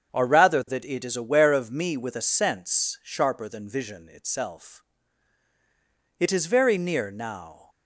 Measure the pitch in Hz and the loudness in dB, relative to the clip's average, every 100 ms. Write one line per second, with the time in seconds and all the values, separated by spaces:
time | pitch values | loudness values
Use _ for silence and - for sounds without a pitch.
0 | _ 120 123 151 180 151 123 131 185 131 | _ -2 4 8 8 4 -2 -6 -6 -8
1 | 123 120 117 147 151 139 113 135 175 143 | -6 -8 2 6 6 4 -2 -6 -4 -4
2 | 123 117 - - 202 101 - - - - | -6 -6 -4 0 0 -2 -6 -4 -4 -8
3 | - - 139 - 107 110 104 131 110 95 | -12 0 0 0 -10 -10 -6 -6 -6 -14
4 | 80 73 - - 110 82 - - _ _ | -18 -14 -8 -6 -6 -8 -20 -20 _ _
5 | _ _ _ _ _ _ _ _ _ _ | _ _ _ _ _ _ _ _ _ _
6 | _ _ 175 190 160 247 262 196 175 156 | _ _ -2 0 2 2 4 2 0 -2
7 | 101 101 113 98 82 76 - _ | -4 -8 -8 -10 -14 -20 -20 _